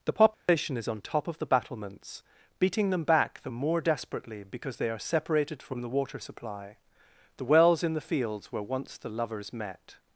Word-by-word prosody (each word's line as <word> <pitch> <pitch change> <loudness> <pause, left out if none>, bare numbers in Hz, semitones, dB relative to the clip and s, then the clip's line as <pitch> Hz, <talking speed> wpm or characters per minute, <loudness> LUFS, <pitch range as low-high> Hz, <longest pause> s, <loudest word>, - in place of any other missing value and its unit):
The - - 0
population 180 - +4
is 115 - -6
on 110 -2 -3
top 150 - -2
of 165 -2 -4
the 155 - -4
battlements, 110 -7 -2 0.3
beating 190 +2 +2
them 180 -3 0
back 160 +1 +3
the 130 - -6
more 150 +8 0
desperately 120 -9 -2
because 120 +6 -8
they - - 0
are 115 -1 -4
separated 155 +1 0
from 130 -3 -7
the 120 - -6
water 135 +1 -2
supply, 100 -4 -10 0.6
the 130 - -6
wells 165 +4 +7
in 165 -1 +1
the 155 - -2
fields 115 - -3
where 105 - -3
once 130 +5 -5
the - - -9
lovers 110 -2 -5
met. 105 -6 -9
130 Hz, 190 wpm, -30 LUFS, 110-160 Hz, 0.6 s, wells